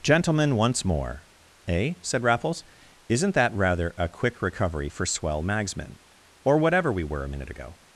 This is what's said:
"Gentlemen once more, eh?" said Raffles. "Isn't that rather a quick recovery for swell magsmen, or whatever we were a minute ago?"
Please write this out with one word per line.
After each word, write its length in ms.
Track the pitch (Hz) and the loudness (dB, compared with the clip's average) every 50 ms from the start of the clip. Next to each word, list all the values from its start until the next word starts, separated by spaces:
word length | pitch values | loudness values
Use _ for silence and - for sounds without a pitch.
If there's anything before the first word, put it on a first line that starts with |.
| - | 4
"Gentlemen 520 | - 151 170 175 170 156 151 151 147 131 | 4 4 4 4 2 2 2 2 2 4
once 280 | 104 110 120 127 - - | 4 2 2 2 0 0
more, 440 | 95 85 71 65 60 60 71 - - - _ - - _ _ - | 0 0 0 -2 -4 -8 -12 -16 -20 -20 _ -20 -20 _ _ -4
eh?" 260 | - 87 85 107 151 175 - | -2 0 0 0 -2 -4 -6
said 220 | - - - 127 120 | -6 -4 -4 0 2
Raffles. 400 | 120 117 120 - 156 170 - - - - - - - - - - | 2 2 2 0 -4 -4 -4 -8 -18 -20 -20 -20 -20 -20 -20 -2
"Isn't 280 | - 113 127 180 202 - | 0 0 2 2 2 4
that 180 | 147 123 117 110 | 4 2 2 2
rather 400 | 101 95 92 90 85 85 85 - | 2 2 2 2 2 0 -4 -2
a 120 | - 87 85 | -2 -4 -4
quick 320 | - - - 120 117 - | -2 -2 -2 -2 -2 -2
recovery 480 | - 92 - - 107 87 82 76 71 71 | -4 -4 -2 -2 -2 -2 -2 -4 -6 -6
for 160 | - - 92 | -4 -4 -4
swell 380 | - - - - 78 76 76 80 | -4 -4 -4 -4 -4 -2 -2 -2
magsmen, 540 | 95 104 107 104 95 - - - - 131 - - - - - - - - _ _ | -2 -4 -4 -4 -6 -8 -10 -10 -12 -16 -20 -20 -20 -20 -20 -20 -20 -20 _ _
or 140 | 139 143 | 2 2
whatever 340 | 156 156 160 165 185 170 156 | 4 4 4 2 2 0 0
we 120 | 104 92 80 | -2 -2 -2
were 200 | 73 76 71 69 | -2 -4 -6 -6
a 60 | 69 | -6
minute 200 | 69 69 67 - | -8 -8 -10 -10
ago?" 260 | - - 62 64 - _ - _ _ | -12 -14 -14 -16 -16 _ -20 _ _